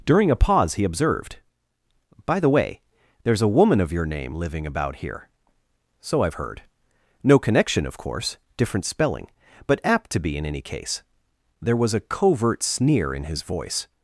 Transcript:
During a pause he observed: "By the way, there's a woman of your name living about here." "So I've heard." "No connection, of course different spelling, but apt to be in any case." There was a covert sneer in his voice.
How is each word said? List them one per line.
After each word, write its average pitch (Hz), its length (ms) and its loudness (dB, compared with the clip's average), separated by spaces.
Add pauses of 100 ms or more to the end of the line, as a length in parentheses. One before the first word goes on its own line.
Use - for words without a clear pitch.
During 180 280 4
a 123 40 4
pause 151 380 2
he 101 100 -2
observed: 98 540 -2 (880)
"By 175 140 -2
the 156 100 4
way, 135 320 0 (420)
there's 113 200 2
a 107 40 4
woman 143 320 6
of 85 120 0
your 85 160 -4
name 71 280 -8
living 80 320 -6
about 71 320 -4
here." - 300 -12 (720)
"So 135 240 -2
I've 82 120 -2
heard." 58 260 -12 (600)
"No 135 160 8
connection, 110 480 2
of 64 120 -10
course - 400 -8 (180)
different 104 300 -2
spelling, 80 440 -4 (380)
but 139 160 2
apt - 280 0
to - 80 -2
be 76 180 -2
in 76 80 -4
any 73 160 -6
case." - 420 -10 (580)
There 117 140 0
was 117 180 0
a 107 60 0
covert 117 640 0
sneer 117 500 0
in 71 120 -6
his 78 160 -6
voice. 80 460 -8 (160)